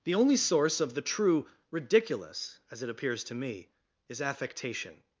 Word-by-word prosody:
The 175 Hz, +2 st, 0 dB
only 260 Hz, +6 st, +6 dB
source 160 Hz, -, +4 dB
of 155 Hz, -, -1 dB
the 145 Hz, -, -2 dB
true 175 Hz, -8 st, +2 dB, 0.2 s
Ridiculous 165 Hz, -, 0 dB
(as 120 Hz, +3 st, -10 dB
it 125 Hz, -, -5 dB
appears 120 Hz, 0 st, -3 dB
to 120 Hz, -, -10 dB
me) 120 Hz, -8 st, -7 dB, 0.4 s
is -, -, -8 dB
affectation. -, -, -5 dB
155 Hz, 160 wpm, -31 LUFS, 125-190 Hz, 0.4 s, only